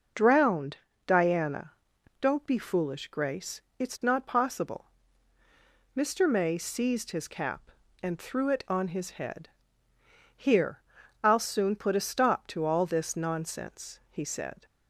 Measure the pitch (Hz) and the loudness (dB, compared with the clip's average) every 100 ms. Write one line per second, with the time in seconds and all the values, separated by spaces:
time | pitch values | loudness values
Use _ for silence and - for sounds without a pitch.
0 | _ - 220 277 269 170 139 - _ _ | _ 4 6 6 4 2 -4 -10 _ _
1 | - 185 175 175 151 139 156 _ _ _ | 2 4 4 2 0 -4 -10 _ _ _
2 | - _ 269 285 - 247 - 180 151 135 | -20 _ 0 0 0 -2 0 0 0 -4
3 | - - 143 165 - - _ _ 254 - | -8 -4 -2 -4 -10 -14 _ _ -6 -2
4 | 240 262 - 247 254 - 170 - _ _ | 0 0 0 0 0 -4 -8 -8 _ _
5 | _ _ _ _ _ _ _ _ _ - | _ _ _ _ _ _ _ _ _ -4
6 | 294 - 370 214 165 170 - - 247 240 | -4 2 4 4 2 0 -4 -2 0 0
7 | - 170 - - 143 - - _ _ _ | -2 -6 -6 -6 -6 -6 -14 _ _ _
8 | 180 175 - 254 269 269 - 185 185 185 | -6 -6 -4 -2 0 -2 0 -2 0 -4
9 | 180 - 127 - 160 _ _ _ _ _ | -8 -8 -8 -8 -16 _ _ _ _ _
10 | _ _ _ _ 277 208 135 - _ - | _ _ _ _ 4 4 4 -6 _ -20
11 | - _ 214 226 - - 196 208 208 196 | -20 _ 4 4 2 0 0 0 0 0
12 | - - 254 - - 170 156 160 175 165 | -2 0 2 2 -4 -2 0 2 2 0
13 | - 165 165 160 165 - 58 - - - | -2 -4 -4 -4 -6 -8 -12 -12 -18 -18
14 | _ - 143 - 67 - - _ | _ -8 -8 -6 -8 -10 -20 _